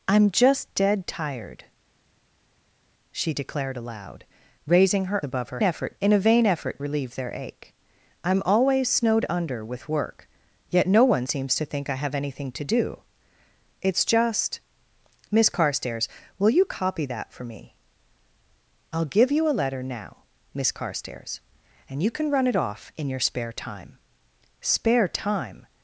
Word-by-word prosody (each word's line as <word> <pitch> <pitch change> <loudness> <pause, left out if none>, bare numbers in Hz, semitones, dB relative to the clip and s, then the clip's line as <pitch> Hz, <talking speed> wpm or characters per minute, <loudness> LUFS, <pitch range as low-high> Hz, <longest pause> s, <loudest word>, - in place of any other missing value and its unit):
"I'm 205 +1 +6
just 255 +7 +4
dead 195 -1 +1
tired," 145 - -7 1.4
she 160 - -2
declared 140 -2 -4
aloud, 115 -5 -10 0.4
raising 190 +3 +5
her 200 -3 -2
above 125 -3 -4
her - - -6
effort 185 -5 -1
in 200 +1 +3
a 205 - +6
vain 225 +3 +5
effort 180 -7 -1
relieve 145 -3 -4
their 125 -2 -5
ache. - - -11 0.5
"I'm 190 +2 +1
always 260 +6 +3
snowed 225 -1 +3
under 160 -10 -3
with 125 +5 -9
work, 155 -1 -4 0.4
yet 180 0 +3
no 215 +6 +7
one 195 - +2
seems 135 0 0
to 155 - -1
think 140 -1 -6
I 140 - 0
have 145 +1 -4
anything 140 -1 -5
to 145 - -6
do. 235 +9 0 0.8
It's 190 -2 +2
just: 230 -1 +2 0.7
'Miss 220 +1 +6
Carstairs, 125 - 0 0.3
will 205 +3 +4
you 365 +9 +5
copy 185 - -3
that 125 -4 -7
for 125 - -11
me?' 115 -3 -13 1.1
'I'll 165 +1 -1
give 225 - +4
you 310 +2 +2
a 275 -7 +1
letter 135 -4 -2
now, 125 -5 -9 0.3
Miss - - +1
Carstairs, - - -7 0.5
and 140 +5 -5
you 220 - +2
can 305 +3 -2
run 265 -2 +3
it - - +1
off 105 +1 -3
in 150 -3 -4
your 130 -1 -4
spare 120 -1 -1
time.' - - -11 0.6
Spare 230 -3 +3
time! 190 - -4
170 Hz, 155 wpm, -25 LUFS, 135-215 Hz, 1.4 s, no